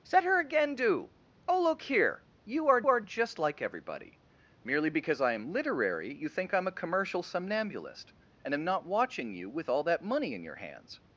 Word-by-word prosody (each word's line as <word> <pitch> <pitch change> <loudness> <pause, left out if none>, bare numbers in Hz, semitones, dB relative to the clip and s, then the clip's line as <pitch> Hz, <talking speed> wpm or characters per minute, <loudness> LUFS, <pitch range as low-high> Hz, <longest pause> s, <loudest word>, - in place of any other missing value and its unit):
Set 375 +1 +5
her 370 0 +4
again 305 -4 +2
do! 360 +7 +1 0.4
Oh, 360 +1 +4
look 320 -2 +2
here! 275 - +2 0.2
You 300 +8 -3
are 260 -3 +7
are 250 -3 +6
just 230 +1 -3
like 150 -2 -1
everybody; - - -8 0.4
merely 150 +4 +1
because 155 -2 0
I 125 -3 +3
am 110 -2 -6
literary 290 +4 -1
you 310 +2 -6
think 185 -9 -4
I'm 190 -1 +2
a 190 - -4
commercial 185 +1 -1
somnambulist, 205 - -5 0.3
and - - -6
am 145 +2 0
not 185 +2 0
watching 210 - -1
you 90 0 -10
with 165 +9 -7
all 150 - +2
that 170 -1 +1
money 265 +7 -2
in 85 - -9
your 80 - -12
hands. - - -14
210 Hz, 195 wpm, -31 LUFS, -, 0.4 s, are